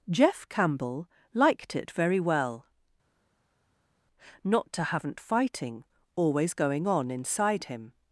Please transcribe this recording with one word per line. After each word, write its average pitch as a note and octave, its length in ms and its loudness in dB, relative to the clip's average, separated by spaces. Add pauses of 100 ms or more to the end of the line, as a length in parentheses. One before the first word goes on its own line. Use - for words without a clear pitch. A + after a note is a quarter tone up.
Jeff B3+ 400 4
Campbell C#3+ 580 0 (260)
liked C4+ 420 2
it - 160 -4
very F3+ 280 2
well, C#3 460 0 (1800)
not G#3 280 0
to E3+ 120 -4
haven't D3+ 360 -4
fighting F3 640 -4 (320)
always D#3 380 2
going D3 340 0
on C#3 240 0
inside G#3 540 -2
him. A2+ 280 -12 (180)